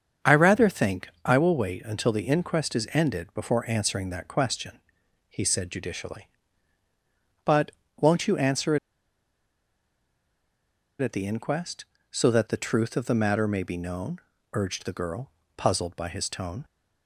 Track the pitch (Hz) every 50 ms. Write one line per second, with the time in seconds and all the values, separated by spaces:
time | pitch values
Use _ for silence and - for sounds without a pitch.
0 | _ _ _ _ _ 131 143 151 165 185 208 214 240 196 - - 131 101 95 95
1 | - - _ _ _ - 127 135 165 180 175 135 104 92 92 95 - 107 107 104
2 | - 127 107 107 92 123 143 175 175 - - 160 139 - - 123 110 - - 143
3 | 170 143 104 87 85 - _ - - - 120 117 - - 113 110 104 - - 101
4 | 95 92 90 87 - - - 151 135 - - - - - - - _ _ _ _
5 | _ _ _ _ _ _ - - 101 - - 98 92 90 - 95 - 90 85 -
6 | - 87 - - - _ _ _ _ _ _ _ _ _ _ _ _ _ _ _
7 | _ _ _ _ _ _ _ _ _ - 151 151 147 - _ _ _ _ _ -
8 | - 151 170 165 - - 190 143 139 135 139 - - 165 151 143 _ _ _ _
9 | _ _ _ _ _ _ _ _ _ _ _ _ _ _ _ _ _ _ _ _
10 | _ _ _ _ _ _ _ _ _ _ _ _ _ _ _ _ _ _ _ -
11 | 135 117 - 104 95 98 107 113 - - 143 165 175 - - - - _ _ _
12 | _ _ - - - 127 113 117 110 - - - - - - 113 113 - - 147
13 | 123 - 123 113 107 104 104 107 107 104 101 98 90 - 90 87 87 87 90 90
14 | 95 131 175 - _ _ _ _ _ _ - 107 101 92 - - - 98 90 -
15 | 90 85 82 107 135 _ _ _ _ _ _ - - 110 95 - 87 85 - -
16 | 85 87 - 98 - - - - 95 87 87 117 156 _ _ _ _ _ _ _
17 | _